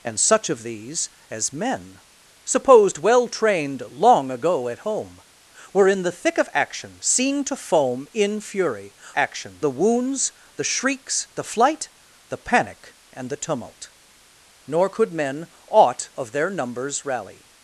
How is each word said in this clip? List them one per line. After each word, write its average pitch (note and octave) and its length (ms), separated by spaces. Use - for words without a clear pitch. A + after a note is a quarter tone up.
And A2 160
such - 300
of A#2+ 140
these A#2 460
as A2 240
men C#3 480
Supposed A3+ 540
well A3+ 300
trained D#3 540
long C#3 500
ago C3 360
at A#2 120
home, G#2+ 420
Were F#3+ 140
in G3 140
the F3 100
thick - 260
of D4 160
action G#2+ 480
seen C#4 440
to C4+ 100
foam C#3 580
In G#3 280
fury, B2 540
action G#2 460
the D3 100
wounds, A#3 600
the D3 80
shrieks, - 720
the C#3+ 100
flight, C#4 460
The C3 80
panic, - 580
and B2+ 180
the C#3 60
tumult; - 540
nor E3+ 220
could G3+ 240
men D3+ 360
Aught D#3+ 480
of B2 160
their D3 180
numbers C3+ 560
rally. G2+ 440